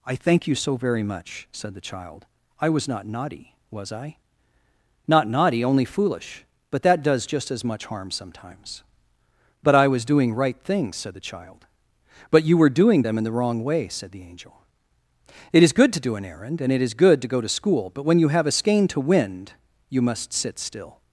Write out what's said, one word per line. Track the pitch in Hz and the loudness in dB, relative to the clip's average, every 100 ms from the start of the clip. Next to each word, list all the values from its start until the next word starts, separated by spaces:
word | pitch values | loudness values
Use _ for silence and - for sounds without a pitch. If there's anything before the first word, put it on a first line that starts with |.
"I | - | -8
thank | 131 175 170 - | -4 2 2 2
you | |
so | 131 - 131 | -4 -2 -2
very | 123 117 | -2 -2
much!" | 104 92 - - - | -2 -6 -10 -18 -18
said | - 107 | -16 -14
the | 95 | -14
child. | - 95 87 76 _ _ _ _ | -14 -12 -14 -18 _ _ _ _
"I | 156 | -2
was | 156 139 | 0 -2
not | 110 | -6
naughty, | 101 117 143 - - _ _ | -6 -8 -10 -12 -20 _ _
was | 107 98 | -14 -12
I?" | 110 147 - _ _ _ _ _ _ _ _ - | -12 -12 -16 _ _ _ _ _ _ _ _ 2
"Not | 156 110 | 2 2
naughty, | 123 175 117 | 0 0 0
only | 123 135 | 0 0
foolish; | 123 - 202 87 - - _ _ _ | 0 -2 -2 -4 -12 -20 _ _ _
but | 139 | 0
that | 180 180 | 2 4
does | 147 131 - | 2 0 -2
just | 147 - | -6 -6
as | 123 | -6
much | 120 110 - | -6 -8 -10
harm | 107 95 | -12 -10
sometimes." | - 92 - 90 92 - - _ _ _ _ _ _ _ _ | -12 -12 -18 -20 -20 -18 -18 _ _ _ _ _ _ _ _
"But | 147 | 4
I | 139 139 | 6 6
was | 127 | 2
doing | 113 147 123 | 2 2 2
right | 110 135 - | 0 -4 -4
things!" | - 196 117 | -6 -4 -4
said | - 104 | -8 -12
the | 92 | -14
child. | - 92 85 - _ _ _ _ _ _ - | -14 -14 -16 -20 _ _ _ _ _ _ 2
"But | 160 | 2
you | 156 170 | 6 6
were | 151 | 6
doing | 127 220 180 | 6 4 4
them | 113 110 | 2 -2
in | |
the | 110 | -2
wrong | 117 123 117 | -2 -2 -4
way!" | 123 165 92 | -4 -4 -6
said | - 95 | -10 -14
the | 98 | -16
Angel. | 90 87 - _ _ _ _ _ _ _ _ - - | -18 -20 -20 _ _ _ _ _ _ _ _ -20 2
"It | 165 | 6
is | 170 | 6
good | - 269 | 6 4
to | 180 | 2
do | 123 104 | -4 -6
an | |
errand, | 95 80 110 165 | -8 -14 -10 -4
and | 131 | 0
it | 131 | 0
is | 127 | 0
good | 107 185 143 | 4 4 6
to | 123 | 2
go | 127 | -4
to | 110 | -4
school, | - 208 147 92 | -4 0 0 -2
but | - | -6
when | 147 170 | 2 4
you | 156 | 4
have | 165 147 | 2 0
a | |
skein | - - 208 190 | -2 0 2 2
to | 156 | 0
wind | 135 190 104 92 101 _ _ _ _ | 2 2 0 -8 -16 _ _ _ _
you | 131 | -2
must | 120 113 - | 0 -2 -8
sit | - 117 - | -6 -8 -8
still." | - 107 95 _ _ | -12 -12 -16 _ _